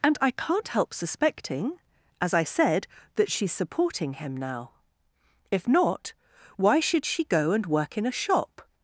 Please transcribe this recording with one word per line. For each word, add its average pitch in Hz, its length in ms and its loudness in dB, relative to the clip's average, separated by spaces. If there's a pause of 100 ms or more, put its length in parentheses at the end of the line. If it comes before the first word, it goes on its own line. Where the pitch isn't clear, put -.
And 294 160 2
I 262 120 2
can't - 380 -4
help - 240 -2
suspecting, 202 840 -4 (420)
as 180 140 0
I 165 100 4
said, 196 440 2 (280)
that - 140 2
she's - 220 -2
supporting 185 640 -2
him 135 220 -8
now. 131 360 -8 (800)
If 190 180 0
not, 247 460 2 (420)
why 214 240 4
should 311 260 0
she - 180 -2
go 160 300 2
and 214 120 0
work 151 320 0
in 208 80 -2
a 247 60 -2
shop? - 560 -2 (160)